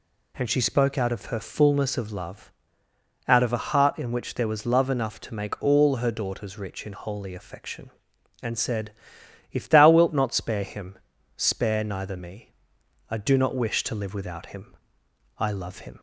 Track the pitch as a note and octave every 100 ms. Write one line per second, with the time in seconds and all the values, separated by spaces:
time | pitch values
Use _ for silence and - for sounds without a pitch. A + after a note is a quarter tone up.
0 | _ _ _ - B2 C3 - - C#3 C#3
1 | A#2+ A#2 - A2+ - - D3 C#3+ C3+ -
2 | G#2+ G2+ F2 G2 - _ _ _ _ _
3 | _ _ - B2 A#2+ A2+ - D3 C#3+ -
4 | B2 A#2+ A#2 - A2 G#2+ A#2+ B2 C3 B2+
5 | A2 - - G#2+ G#2 - C#3 C#3+ D3 B2+
6 | A#2+ A2 G2 F#2+ G2 G#2 F#2+ - G#2+ G2
7 | - G#2 G2 F2+ - - - - - _
8 | _ _ _ _ A#2 A#2 - A2+ G#2+ _
9 | - - - - _ B2+ - D3+ D3+ E3
10 | E3+ D3 B2+ - - G#2 F#2+ G#2+ F#2 -
11 | _ _ _ - - - A#2 G#2+ G#2+ G2
12 | F#2+ F2+ F2 G2+ - _ _ _ _ _
13 | _ A2 G#2 C3+ C3 C3 A2+ - - G#2+
14 | G2+ G2+ G2 E2+ - G2 G2 - _ _
15 | _ _ _ _ G#2+ G2+ F2+ - - -